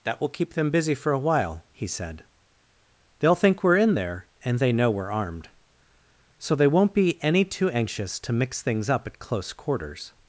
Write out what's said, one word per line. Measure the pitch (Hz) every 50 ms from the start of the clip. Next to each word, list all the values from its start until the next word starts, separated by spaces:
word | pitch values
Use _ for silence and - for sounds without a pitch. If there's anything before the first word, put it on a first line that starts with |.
| _
"That | 113 117 -
will | 147 139
keep | - - 170 - -
them | 165 156 151
busy | 147 170 156 156 143
for | - - 156
a | 143 135
while," | 135 160 160 143 98 82 82 80 - _
he | _ - 113
said, | 92 - - 92 82 80 78 - _ _ _ _ _ _ _ _ _ _ _ _ _ _ _ _ _ _ _
"They'll | - 156 180
think | - - 196 190 190 -
we're | 180 175
in | 196 220 226 190
there | 113 92 87 87 92 - _ _ _ -
and | 127 120 120
they | 135 127
know | 120 113 123 120
we're | 104 98 95 98
armed, | 104 107 104 87 82 82 80 - _ _ _ _ _ _ _ _ _ _ _ _ _ _ _ _ _
so | _ - - 156
they | 139 147
won't | 143 151 180 202 202 -
be | 208 190 175 160 -
any | - 151 165 190 196
too | 190 - - 190 185
anxious | 120 120 113 104 - - 101 92 - -
to | - -
mix | 120 117 131 127 - -
things | - 131 113 110 107 117
up | 135 117 -
at | 104 - _
close | - - 120 101 92 -
quarters." | - - - - 139 - 80 73 71 - - - _ _ _